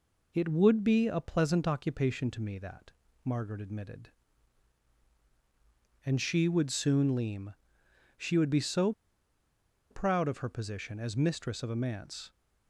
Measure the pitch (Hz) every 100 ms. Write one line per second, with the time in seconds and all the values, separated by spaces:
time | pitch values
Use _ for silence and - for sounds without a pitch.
0 | _ _ _ 165 170 156 202 220 202 220
1 | 226 170 - - 151 175 160 143 160 135
2 | 131 - 123 117 107 98 95 - - _
3 | _ _ 131 120 107 104 101 107 98 -
4 | 117 _ _ _ _ _ _ _ _ _
5 | _ _ _ _ _ _ _ _ _ _
6 | - 131 - 170 170 170 143 - 143 139
7 | 139 123 113 101 98 - _ _ _ _
8 | _ _ - 170 151 147 - - 196 220
9 | _ _ _ _ _ _ _ _ _ -
10 | 196 185 151 - 123 - 104 101 - 104
11 | 117 107 160 160 - 107 113 117 127 104
12 | - - - _ _ _